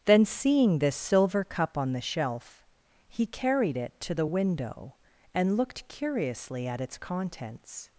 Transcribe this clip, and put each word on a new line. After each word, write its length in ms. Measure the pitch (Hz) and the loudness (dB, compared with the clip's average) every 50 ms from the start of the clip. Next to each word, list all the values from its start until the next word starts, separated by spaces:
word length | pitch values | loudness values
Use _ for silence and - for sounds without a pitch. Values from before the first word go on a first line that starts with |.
| _ | _
Then 200 | - 208 214 220 | 8 8 8 8
seeing 540 | - - - - 269 285 285 254 214 170 143 | 4 0 -2 0 2 4 6 6 4 4 4
this 160 | 147 143 135 | 2 0 0
silver 480 | - - - 196 190 196 185 196 202 185 | -2 -2 2 4 4 4 4 0 -4 -4
cup 340 | - - - 165 - - | -4 -2 -2 -2 -2 -2
on 160 | 147 135 131 127 | -4 -2 -2 -4
the 80 | 123 | -4
shelf, 640 | - - - 170 147 127 117 120 - - - _ _ _ _ _ _ _ _ _ _ | -6 -6 -4 -2 -2 -2 -4 -6 -10 -16 -20 _ _ _ _ _ _ _ _ _ _
he 200 | _ - - 233 | _ -4 -4 -4
carried 500 | - - - - 254 269 277 233 165 123 | -4 -4 -4 -2 0 2 2 0 0 0
it 220 | 123 120 - _ _ | -4 -6 -8 _ _
to 140 | - - 175 | -8 -6 -2
the 100 | 147 160 | -2 -2
window, 720 | 151 165 190 196 190 175 147 127 107 - - - 143 - _ _ _ _ _ _ _ _ | 0 0 0 0 0 0 -2 -4 -6 -8 -12 -14 -16 -18 _ _ _ _ _ _ _ _
and 240 | 180 185 190 202 | 0 0 2 2
looked 300 | 214 254 254 - - - - | 0 0 -2 -4 -18 -16 -16
curiously 800 | - - 294 302 294 233 156 127 117 - - - 131 127 123 | -8 -6 -4 -4 -2 -2 -2 -2 -4 -6 -10 -8 -6 -6 -4
at 120 | 123 123 123 | -4 -4 -6
its 180 | 131 - - | -6 -8 -8
contents. 880 | - - - 180 180 190 180 - - 127 110 117 117 _ - - - - - _ | -16 -8 -6 -4 -4 -4 -6 -6 -8 -10 -12 -12 -14 _ -18 -18 -18 -18 -18 _